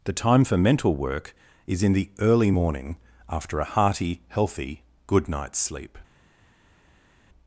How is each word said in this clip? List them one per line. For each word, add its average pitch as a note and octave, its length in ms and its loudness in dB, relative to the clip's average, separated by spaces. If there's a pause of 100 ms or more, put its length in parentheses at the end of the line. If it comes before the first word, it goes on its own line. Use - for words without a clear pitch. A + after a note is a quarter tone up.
The - 80 -4
time B2 320 4
for A#2 120 2
mental G2 400 2
work C#2 400 -8 (320)
is F#2 160 -2
in G2 80 4
the F#2+ 180 0 (100)
early A2 320 4
morning E2 480 0 (340)
after D#2+ 280 -6
a D2 60 -2
hearty, G2 640 0
healthy, D#2 540 -4 (240)
good G2 200 2
night's C#2+ 300 -6
sleep. - 400 -8 (1500)